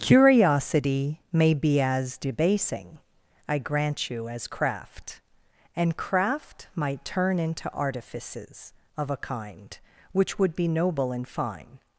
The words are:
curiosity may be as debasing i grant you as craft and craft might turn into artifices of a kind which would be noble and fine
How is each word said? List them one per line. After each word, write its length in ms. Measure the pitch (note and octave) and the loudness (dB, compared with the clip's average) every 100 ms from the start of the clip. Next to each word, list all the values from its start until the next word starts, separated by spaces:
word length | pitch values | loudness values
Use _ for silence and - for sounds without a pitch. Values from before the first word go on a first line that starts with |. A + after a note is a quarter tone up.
curiosity 1160 | - B3+ C4+ B3+ F3+ C#3+ - D3+ C#3 C3+ C#3 D#3 _ | 8 8 10 8 6 4 2 0 2 0 -2 -6 _
may 220 | E3 D#3+ | 4 4
be 260 | D3+ D3+ C#3+ | 4 4 4
as 380 | C3 C3 B2+ - | 2 0 -4 -6
debasing 800 | C3+ A#2+ E3+ G3+ - G#2 F#2 D#3 _ _ _ _ - | -6 0 2 2 -2 -6 -10 -20 _ _ _ _ -4
i 120 | D3 | -4
grant 500 | A#2+ D3 D3+ - - | -2 -2 -2 -4 -6
you 180 | A#2 A#2 | -6 -6
as 200 | A#2 - | -8 -10
craft 720 | - C#3+ G2+ - - - - _ _ _ _ _ | -2 -2 -2 -12 -18 -18 -20 _ _ _ _ _
and 200 | - E3+ | -2 -2
craft 720 | D#3+ - F#3 G3+ D4 - - - | -2 -2 0 0 -2 -8 -20 -12
might 300 | - C#3+ C#3 | -6 -4 -6
turn 340 | - - F#3 F3+ | -6 -2 0 0
into 320 | E3 D#3+ - | -2 -4 -8
artifices 1000 | C3+ D3 - - - - A#2+ - - - _ _ - | -4 -4 -6 -10 -12 -12 -14 -14 -18 -20 _ _ -8
of 140 | C#3+ | -6
a 80 | C#3 | -6
kind 600 | - A#2+ G#2+ F#2 G2+ - - _ _ | -6 -8 -8 -14 -18 -20 -20 _ _
which 260 | F#3 F#3+ - | 0 0 0
would 160 | F#3+ D#3+ | 0 0
be 140 | E3+ | 0
noble 420 | D#3+ F3+ D3+ B2+ | 0 0 0 -2
and 160 | B2 A#2+ | -4 -6
fine 520 | - B2 F#2 - C3 _ | -6 -6 -6 -18 -20 _